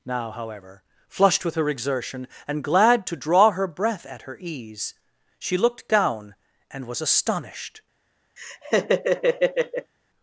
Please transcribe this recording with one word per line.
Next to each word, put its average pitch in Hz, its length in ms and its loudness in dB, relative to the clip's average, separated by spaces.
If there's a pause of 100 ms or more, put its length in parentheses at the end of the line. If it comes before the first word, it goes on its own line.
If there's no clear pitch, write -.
Now, 123 260 -4
however, 101 520 -12 (240)
flushed - 380 4
with 165 100 -2
her 156 140 0
exertion 127 580 -4 (200)
and 147 160 -4
glad 208 440 4
to - 80 -6
draw 175 360 6
her 185 160 -4
breath 190 380 -4
at - 180 -14
her 131 140 -12
ease, 120 560 -8 (460)
she - 180 -2
looked 233 300 0
down 117 480 0 (360)
and 135 160 -8
was 120 140 -6
astonished. - 800 -2 (2500)